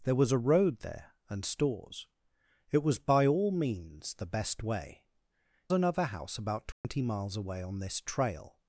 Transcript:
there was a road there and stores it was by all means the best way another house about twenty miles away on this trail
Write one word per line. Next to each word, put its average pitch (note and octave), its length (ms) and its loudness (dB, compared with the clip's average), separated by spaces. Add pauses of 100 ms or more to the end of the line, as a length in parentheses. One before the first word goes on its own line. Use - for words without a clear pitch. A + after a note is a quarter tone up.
there C3 120 2
was B2 160 6
a C3+ 60 4
road D3 420 4
there - 340 -12 (160)
and G2+ 160 -4
stores - 600 -2 (640)
it D3 120 2
was D3+ 140 2
by C#3 300 4
all F#3+ 240 2
means F#2+ 640 -4
the G2+ 100 -8
best G#2+ 380 -2
way G2+ 420 -6 (640)
another F3+ 360 2
house F2+ 320 -4
about G#2+ 280 -4
twenty - 360 -6
miles G2+ 340 -2
away F#2+ 260 -6
on F#2+ 160 -6
this F#2+ 220 -2
trail - 560 -4 (140)